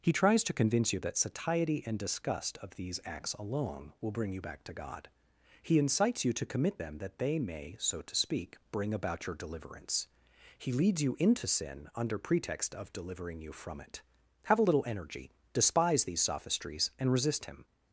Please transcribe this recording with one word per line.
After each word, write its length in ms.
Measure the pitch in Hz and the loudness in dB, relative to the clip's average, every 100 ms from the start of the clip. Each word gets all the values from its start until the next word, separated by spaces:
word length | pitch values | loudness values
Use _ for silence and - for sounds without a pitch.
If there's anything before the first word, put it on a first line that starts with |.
He 120 | - | 2
tries 300 | 156 196 226 | 4 6 6
to 80 | - | 2
convince 400 | - 110 117 113 | 2 4 4 2
you 60 | 92 | 0
that 160 | 90 - | -2 -2
satiety 680 | - - - 170 160 147 | -2 -2 -2 0 0 -2
and 140 | - 107 | -2 -4
disgust 580 | 98 - - 117 - - | -2 -4 -2 -2 -4 -8
of 120 | 92 | -12
these 280 | - 90 87 | -8 -6 -6
acts 280 | 85 78 - | -8 -8 -8
alone 580 | - 104 139 113 69 73 - | -6 -4 -2 -2 -6 -12 -6
will 100 | 110 | -4
bring 220 | 104 104 | -2 -2
you 80 | 95 | -4
back 220 | 85 73 | -8 -10
to 100 | - | -12
God; 360 | 82 73 - - _ _ _ _ - | -10 -8 -10 -14 _ _ _ _ -20
he 160 | - 160 | 2 4
incites 480 | 139 - 220 240 | 6 4 2 4
you 80 | 123 | 0
to 120 | 117 | 0
commit 340 | - 127 170 - | -2 0 0 0
them 220 | 78 76 | -10 -8
that 200 | 95 - | -10 -4
they 180 | 131 160 | -2 0
may, 380 | 104 80 73 104 | -2 -6 -10 -4
so 200 | - 82 | -4 -4
to 120 | - | -4
speak, 440 | - - - 87 - _ | -2 0 -2 -4 -14 _
bring 240 | 101 104 | -2 0
about 320 | 107 92 85 - | 0 -2 -2 -6
your 80 | |
deliverance; 720 | 80 82 80 - - - - - _ _ _ - - | -8 -8 -8 -10 -14 -4 -4 -4 _ _ _ -20 -6
he 140 | - | -2
leads 320 | 123 196 170 | 4 4 4
you 140 | 143 - | 0 4
into 300 | 185 233 - | 4 4 2
sin 420 | - 73 69 76 - | 0 -2 -8 -10 -4
under 200 | 117 104 | -2 -2
pretext 600 | - 170 - 78 - 120 | 2 0 2 -4 -4 -4
of 160 | 98 | -8
delivering 480 | 101 87 90 87 80 | -8 -8 -8 -8 -8
you 100 | 78 | -10
from 300 | - - 73 | -10 -10 -12
it. 220 | - - _ _ _ _ | -12 -16 _ _ _ _
Have 160 | - 214 | 2 4
a 20 | |
little 220 | 208 147 120 | 6 4 2
energy, 460 | 104 71 - - _ _ | -6 -6 -12 -14 _ _
despise 520 | - - 165 170 151 | 2 4 4 4 4
these 160 | - 87 | 2 0
sophistries 720 | - 76 - - 85 76 - - | -2 -2 -4 -6 -6 -2 -4 0
and 140 | 131 | 2
resist 360 | 127 147 139 - | 4 2 -2 -6
him." 180 | 71 - _ _ | -14 -20 _ _